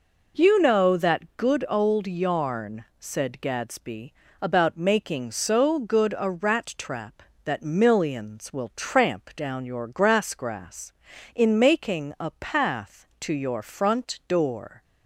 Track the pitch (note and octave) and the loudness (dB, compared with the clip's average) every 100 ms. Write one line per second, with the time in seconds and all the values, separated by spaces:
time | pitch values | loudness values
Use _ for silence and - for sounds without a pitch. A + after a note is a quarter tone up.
0 | _ _ _ - F4+ G#4+ D4+ G#3 F#3 F3+ | _ _ _ 4 4 6 6 6 4 4
1 | F3 D#3 - - A#3+ C#4+ - G#3 G#3 G#3+ | 2 0 -4 -2 0 0 0 0 2 0
2 | G3 F3 F#3 F3 C#3 A#2 G#2+ A2 - _ | -2 -4 -2 0 -2 -4 -6 -12 -16 _
3 | - - C3 C3 C#3+ B2 A#2 - - A2 | -8 -4 -4 -4 -6 -4 -6 -12 -12 -12
4 | B2+ _ _ _ F#3+ F3+ E3 E3 F3+ G#3+ | -14 _ _ _ 0 4 2 2 0 0
5 | - D3 A#2+ - - A3+ C#4+ D#4+ G#3+ A3 | 0 -6 -6 -6 0 2 4 2 2 2
6 | G#3+ G3+ G3 F3 G#3 A3+ - - - B2 | 2 -2 -6 -2 0 0 -4 -14 -10 -8
7 | G#2+ _ _ _ - C#3+ D3+ E3+ A#3 A3 | -10 _ _ _ -6 -4 -2 4 6 6
8 | D#3 B2+ G#2+ G#2+ - C#3 A#2+ - - C4 | 2 -2 -8 -14 -10 -8 -8 -10 0 2
9 | G#3+ F#2+ - - C#3+ C3 B2+ B2 A#2 B2 | 2 -2 -12 -8 -6 -6 -6 -8 -8 2
10 | G3+ A3 - - B2 G#2 F2+ - - _ | 4 4 0 -8 -6 -8 -12 -18 -20 _
11 | _ - - - A3+ G#3+ B3+ D#4+ - E3+ | _ -20 -14 0 2 6 4 4 -2 -6
12 | C#3+ - D#3+ _ - D4+ A#3 A#2+ G#2 - | -6 -8 -10 _ -4 -2 0 -2 -10 -20
13 | _ _ - D3 C3+ A#2 - - G3+ A#3 | _ _ -6 -4 -2 -6 -8 -2 0 0
14 | - - _ F3+ D3 A2+ - - _ _ | -4 -14 _ 0 0 -4 -12 -20 _ _